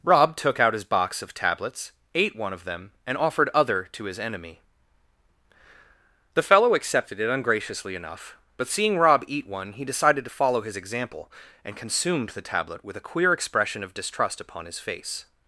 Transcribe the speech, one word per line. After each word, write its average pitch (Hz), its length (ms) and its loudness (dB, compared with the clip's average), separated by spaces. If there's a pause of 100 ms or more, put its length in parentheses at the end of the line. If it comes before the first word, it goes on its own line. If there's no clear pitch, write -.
Rob 160 320 6
took 139 240 0
out 117 140 6
his 107 100 -6
box 92 380 0
of - 120 -14
tablets, - 580 -4 (240)
ate 120 200 0
one 104 180 -4
of 87 120 -12
them 90 260 -8 (140)
and 127 120 -4
offered 151 360 2
other 117 380 2
to - 140 -12
his 95 140 -8
enemy. 92 420 -8 (1700)
The 160 100 2
fellow 220 300 6
accepted 127 460 -2
it 110 100 0
ungraciously 110 640 -2
enough, 85 420 -12 (220)
but 127 100 -4
seeing 208 300 0
Rob 160 300 6
eat 143 200 -6
one 98 260 -8
he 131 120 -10
decided 139 380 2
to - 80 -12
follow 127 320 0
his 104 160 -8
example, 98 540 -8 (340)
and 104 100 -10
consumed 123 540 -2
the - 120 -10
tablet 85 420 -4
with 98 120 -10
a - 160 -14
queer 180 220 2
expression 107 500 0
of 95 100 -10
distrust - 460 -4
upon - 260 -12
his 85 140 -12
face. - 460 -8 (220)